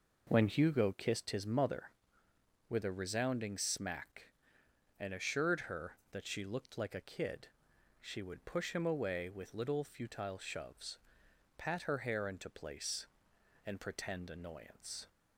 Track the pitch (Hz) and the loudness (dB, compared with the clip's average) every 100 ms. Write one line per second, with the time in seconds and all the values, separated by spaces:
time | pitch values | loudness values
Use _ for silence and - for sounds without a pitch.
0 | _ _ - 120 107 - 160 139 104 - | _ _ 6 8 8 8 6 8 4 4
1 | - 110 - 104 98 123 135 - - _ | 2 2 0 -2 2 2 2 0 -6 _
2 | _ _ _ _ _ _ _ 117 101 95 | _ _ _ _ _ _ _ 0 0 -2
3 | 92 107 127 127 107 98 - - 98 80 | 0 2 2 2 -2 -2 -2 0 -2 -4
4 | - - - _ _ - _ _ _ _ | -8 -16 -20 _ _ -20 _ _ _ _
5 | 101 92 - 139 160 175 - 87 82 - | -6 -2 0 2 2 2 0 -4 -6 -12
6 | _ 101 - - 98 123 - - 104 95 | _ -8 -4 -4 -2 -4 -4 -4 -2 -4
7 | - - 160 - - _ _ - _ _ | -8 -4 -2 -4 -12 _ _ -20 _ _
8 | - 110 92 85 - 170 - 175 165 156 | -8 -6 -4 -8 -4 -4 -2 0 2 2
9 | 101 90 90 98 92 104 123 147 143 - | 2 2 -2 -6 -6 -2 0 0 -2 -6
10 | 117 - 101 95 - 85 64 - - - | -6 -4 -4 -4 -4 -6 -6 -10 -10 -10
11 | - - - _ _ - - 175 - 135 | -18 -20 -20 _ _ -8 -4 -2 -2 0
12 | 123 110 101 92 - - 78 69 - - | 2 2 0 -4 -10 -10 -10 -6 -4 -4
13 | - _ _ _ _ - - 98 101 - | -6 _ _ _ _ -12 -6 -4 -6 -6
14 | - 92 87 82 87 76 53 - - - | -4 -4 -6 -8 -8 -10 -14 -16 -10 -10
15 | - _ _ | -10 _ _